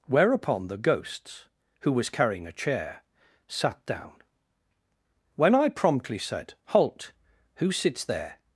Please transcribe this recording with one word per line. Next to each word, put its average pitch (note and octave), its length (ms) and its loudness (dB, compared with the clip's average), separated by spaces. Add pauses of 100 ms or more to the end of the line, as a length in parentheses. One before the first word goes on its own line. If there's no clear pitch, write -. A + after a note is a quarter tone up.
Whereupon C#3 600 2
the G2 100 -6
ghosts, - 680 -4 (340)
who C#3+ 100 0
was A#2+ 180 0
carrying G2+ 360 -2
a E2 60 -12
chair, F2+ 520 -6 (440)
sat - 380 -4
down. D#2+ 360 -10 (1120)
When F3 200 6
I C#4+ 140 4
promptly C3 480 0
said: - 380 -8 (100)
'Halt, - 480 2 (420)
who F#2 160 0
sits - 320 -2
there?' D#2 380 -8 (140)